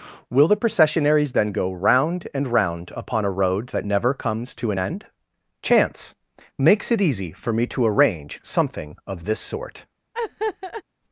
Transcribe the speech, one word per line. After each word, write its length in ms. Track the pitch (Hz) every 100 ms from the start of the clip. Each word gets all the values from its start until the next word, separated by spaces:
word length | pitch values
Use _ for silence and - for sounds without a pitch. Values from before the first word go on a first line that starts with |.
| - - _
Will 160 | 123 160
the 100 | 208
Processionaries 760 | 226 - 156 165 147 151 147
then 180 | 123 107
go 200 | 101 92
round 560 | 90 98 127 156 175 -
and 140 | 135 135
round 440 | 117 92 85 90
upon 280 | - - 113
a 60 | 101
road 380 | 92 92 95 123
that 180 | 101
never 300 | 101 101 117
comes 420 | 135 120 110 120
to 160 | - 110
an 80 | 95
end? 300 | 95 196 - _ _ _ _ _
Chance 500 | - 240 107 - - _ _ _ _ -
makes 320 | 139 208 -
it 100 | 226
easy 320 | 185 104 90
for 180 | - -
me 140 | 110 123
to 180 | - 113
arrange 520 | 104 143 85 73 -
something 560 | - - 147 - 76 76 -
of 180 | 90
this 140 | 85 107
sort. 480 | - 87 62 - - _ _ 466 466 _ 440 - 370 415 _ _ _